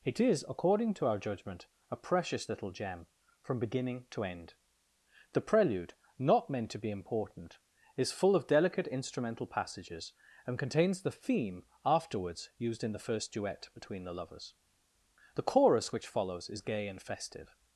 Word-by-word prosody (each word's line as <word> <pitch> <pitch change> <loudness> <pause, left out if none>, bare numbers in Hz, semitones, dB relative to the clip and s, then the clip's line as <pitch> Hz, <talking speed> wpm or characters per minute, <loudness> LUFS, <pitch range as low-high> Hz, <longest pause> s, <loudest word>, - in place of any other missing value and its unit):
"It - - -2
is, 235 -2 +5
according 210 +4 +3
to - - -1
our 105 -2 +3
judgment, 100 -2 -7 0.2
a - - -4
precious 175 -8 0
little 100 -3 -5
gem, 90 -3 -7 0.3
from 130 - -3
beginning 125 +1 -2
to 115 - -4
end. 85 -4 -8 0.8
The - - +3
prelude, 175 - +4 0.2
not 200 - +5
meant 120 -6 -3
to - - -6
be 110 - -3
important, 100 -4 -5 0.4
is 130 - +2
full 190 +1 +5
of 175 - +2
delicate 180 +5 +5
instrumental 130 -3 -4
passages, 80 -1 -6 0.3
and 125 0 -3
contains 165 +8 +3
the - - 0
theme 100 - -2 0.2
afterwards 95 - +1
used 115 -1 -3
in 115 -2 -1
the 105 - -10
first 110 -2 -2
duet 100 -3 -5
between 95 -3 -10
the 90 -1 -8
lovers. 90 -2 -10 0.8
The - - -2
chorus - - +6
which - - -5
follows 90 -1 -3
is 105 0 -7
gay 105 0 -3
and 95 -1 -11
festive - - -9
115 Hz, 160 wpm, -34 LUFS, 95-160 Hz, 0.8 s, chorus